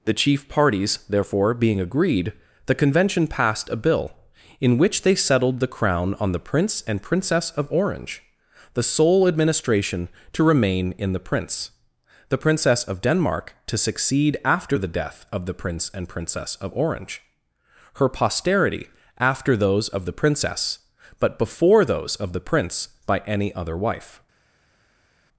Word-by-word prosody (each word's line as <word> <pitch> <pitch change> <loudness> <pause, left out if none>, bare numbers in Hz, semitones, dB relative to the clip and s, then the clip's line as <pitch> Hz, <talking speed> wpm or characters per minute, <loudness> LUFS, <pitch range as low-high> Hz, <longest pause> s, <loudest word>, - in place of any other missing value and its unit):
The 110 - +1
chief 140 -1 +2
parties, 110 -9 +2
therefore, 100 +1 +1
being 115 -4 +1
agreed, 90 -2 0 0.3
the - - +2
convention 170 +4 +3
passed 110 -6 0
a - - -3
bill, 110 - 0 0.5
in 125 -2 +3
which 195 +5 +3
they 190 +1 +5
settled 130 -6 +3
the 130 - +1
crown 95 -4 -1
on 105 -3 -2
the 90 - -3
prince 205 - -1
and 105 -3 -4
princess 170 -1 0
of 145 -3 -5
Orange, - - -2 0.5
the 120 - -1
sole 165 +10 +5
administration 130 - +1 0.2
to 160 - +2
remain 95 - +3
in 95 0 -4
the 95 - -3
prince: 90 - -4 0.6
the 135 - +1
princess 155 -5 +3
of 95 -3 -8
Denmark - - 0
to - - -3
succeed 145 +2 +1
after 155 -5 +1
the 95 - -4
death 85 - -7
of 90 - -5
the 90 - -5
prince 85 -2 -5
and 90 -3 -9
princess 85 -2 -5
of - - -9
Orange; - - -3 0.8
her - - +3
posterity - - +1 0.3
after 130 +1 +2
those 105 0 +2
of 100 -2 -6
the 90 - -6
princess, 150 -1 0 0.4
but - - 0
before 200 +4 +5
those - - -2
of 100 -4 -7
the 90 - -7
prince - - -1 0.2
by - - +1
any 100 -2 -2
other 85 -3 -7
wife. - - -5
120 Hz, 155 wpm, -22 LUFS, 95-155 Hz, 0.8 s, they